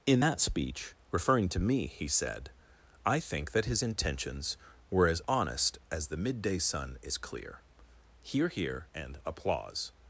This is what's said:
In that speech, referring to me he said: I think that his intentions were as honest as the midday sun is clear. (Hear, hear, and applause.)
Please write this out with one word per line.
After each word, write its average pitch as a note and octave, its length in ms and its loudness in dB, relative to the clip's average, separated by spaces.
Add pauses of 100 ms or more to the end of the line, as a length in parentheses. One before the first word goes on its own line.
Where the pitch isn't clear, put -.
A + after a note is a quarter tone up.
In B2+ 140 8
that D3 200 4
speech, - 560 -2 (160)
referring G#2 380 4
to F#2+ 100 0
me G#2 280 2
he - 200 -8
said: A1+ 440 -2 (540)
I B2+ 140 4
think D2+ 320 -4
that A2 140 2
his A#2 180 0
intentions C#2 720 -2 (340)
were F2+ 180 6
as E2 180 0
honest A2+ 520 0 (120)
as D#2+ 180 -4
the D#2 100 -4
midday G2+ 400 -2
sun C2 420 -2
is - 160 -6
clear. - 460 -10 (580)
(Hear, D3 280 0
hear, C2+ 460 -4
and C#2 300 -8
applause.) - 680 -4 (180)